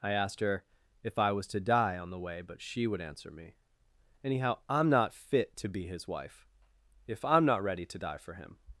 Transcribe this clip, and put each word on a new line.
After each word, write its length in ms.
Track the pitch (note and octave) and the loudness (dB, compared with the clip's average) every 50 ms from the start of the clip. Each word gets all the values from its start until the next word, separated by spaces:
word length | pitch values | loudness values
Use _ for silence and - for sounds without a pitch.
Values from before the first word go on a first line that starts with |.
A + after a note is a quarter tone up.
I 100 | - G2+ | -2 0
asked 280 | G2+ G2+ G2 G2+ - - | 0 0 0 -2 -2 -2
her 240 | G#2+ G2+ G2 F#2+ _ _ _ _ _ _ _ _ - | 0 0 0 -2 _ _ _ _ _ _ _ _ -10
if 140 | A2+ - | -6 0
I 140 | - G#2 G#2 | 2 2 2
was 160 | G2+ G2+ F#2+ | 2 0 -4
to 120 | - - G#2 | -4 -6 -4
die 380 | F#2 A2+ A#2+ A#2 A2+ G2 F2+ | 2 4 4 4 4 2 0
on 120 | F2+ F2 F2 | -4 -6 -8
the 100 | F#2 F2+ | -8 -8
way, 220 | F2 F2 E2+ F2 | -8 -8 -8 -8
but 200 | F2 E2+ E2+ - | -10 -12 -14 -14
she 260 | - - - B2 A#2 | -14 -8 -2 -2 0
would 140 | A2+ G2+ F2 | 0 0 -2
answer 300 | E2+ D#2 D2 - - - | -4 -8 -10 -12 -14 -16
me. 240 | D2+ D#2+ E2 - _ _ _ _ _ _ _ _ _ _ _ _ _ _ - | -14 -14 -18 -18 _ _ _ _ _ _ _ _ _ _ _ _ _ _ -4
Anyhow 360 | C3+ C3+ C3 C3 B2 A#2 - _ - | -2 -2 0 0 0 -2 -2 _ -2
I'm 200 | C3+ D3+ D#3+ D#3+ | 2 2 4 6
not 240 | C#3 B2 A2+ F2+ - | 6 6 6 4 -2
fit 420 | - - - - B2+ G#2+ - - | -12 -4 2 2 2 2 2 -6
to 120 | - - G#2 | -8 -8 -4
be 180 | F#2 G2+ F2 | -4 -4 -6
his 200 | F2 F#2 E2+ - | -6 -8 -8 -6
wife, 380 | - E2+ D2 C#2 - - - _ _ _ _ - _ _ _ _ _ _ - _ | -6 -6 -6 -8 -10 -16 -20 _ _ _ _ -20 _ _ _ _ _ _ -20 _
if 180 | - A2 - - | -10 -8 -6 0
I'm 200 | C3+ D#3 E3 D#3+ | 4 4 6 6
not 180 | C#3+ A#2+ G2 G2 | 6 4 4 2
ready 220 | G2 F#2 F2 F2 | 0 -2 -2 -6
to 120 | - - E2+ | -10 -8 -8
die 180 | F2+ E2 D2+ | -6 -6 -6
for 180 | D2 - - E2+ | -8 -10 -14 -12
him! 220 | F2+ D#2 - E2+ _ _ - - _ | -12 -14 -16 -16 _ _ -20 -20 _